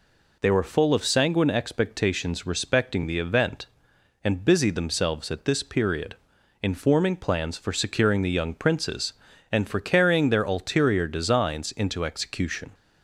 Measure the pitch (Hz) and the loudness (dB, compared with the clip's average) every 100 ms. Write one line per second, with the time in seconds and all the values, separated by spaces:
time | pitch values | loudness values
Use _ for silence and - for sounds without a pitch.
0 | _ _ _ _ 98 98 - - 156 127 | _ _ _ _ 2 2 2 2 2 2
1 | - 131 143 170 151 107 - - 107 - | 2 0 2 2 2 0 -4 -4 -4 0
2 | 101 90 90 85 92 87 - 127 123 95 | -2 0 -4 -4 -4 -6 0 0 2 -4
3 | 82 85 85 117 113 - - _ _ _ | -2 -2 0 0 0 -4 -18 _ _ _
4 | _ _ 104 92 101 180 117 87 82 - | _ _ -2 0 2 4 4 0 -4 -2
5 | 85 80 - 78 - 139 - 135 107 78 | -2 -2 -6 -4 -2 -2 -2 -2 0 -2
6 | - - _ _ _ _ 101 90 139 147 | -6 -14 _ _ _ _ -4 0 2 4
7 | 185 180 - 85 80 - - - - - | 2 -2 -2 -2 -2 -6 -6 -4 -4 2
8 | 107 101 92 87 80 80 160 160 - - | 2 4 2 0 -2 0 0 0 -4 -6
9 | - _ - - _ 107 98 101 - 180 | -8 _ -20 -20 _ -2 0 -4 0 2
10 | 180 170 143 110 101 92 - 156 143 98 | 4 2 2 2 0 -4 -2 2 2 2
11 | 82 80 82 123 90 78 78 - 98 87 | 0 -2 0 0 0 -4 -8 -4 -4 -2
12 | 80 - - - 85 - - - _ _ | -4 -6 -10 -4 -4 -4 -12 -20 _ _